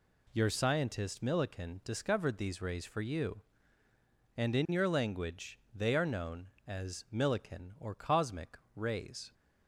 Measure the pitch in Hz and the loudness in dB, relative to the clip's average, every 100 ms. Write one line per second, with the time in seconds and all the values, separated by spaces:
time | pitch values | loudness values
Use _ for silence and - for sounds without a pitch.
0 | _ _ _ 110 110 - 131 151 127 - | _ _ _ 2 2 4 2 2 0 -2
1 | 98 - 120 170 143 - 85 92 - 110 | -4 -2 0 2 0 -4 -8 -6 -6 -4
2 | - 208 156 101 98 90 92 87 - - | 0 2 2 0 -2 -2 -2 -2 -4 -4
3 | 110 160 120 104 _ _ _ _ _ _ | -2 -2 -2 -4 _ _ _ _ _ _
4 | _ _ _ - 117 123 165 175 190 160 | _ _ _ -2 2 2 2 2 4 4
5 | 113 90 85 90 - - _ 98 110 143 | 2 0 -2 -4 -14 -14 _ 0 2 4
6 | 170 101 85 85 95 _ - 95 95 87 | 2 0 -2 -6 -10 _ -8 -4 -4 -6
7 | - 110 139 110 - 90 90 101 110 98 | -4 2 4 2 -2 -12 -12 -10 -10 -8
8 | - 160 139 90 78 - _ - 113 107 | 2 2 2 -4 -8 -14 _ -4 -2 -2
9 | - - - _ _ _ | -4 -12 -14 _ _ _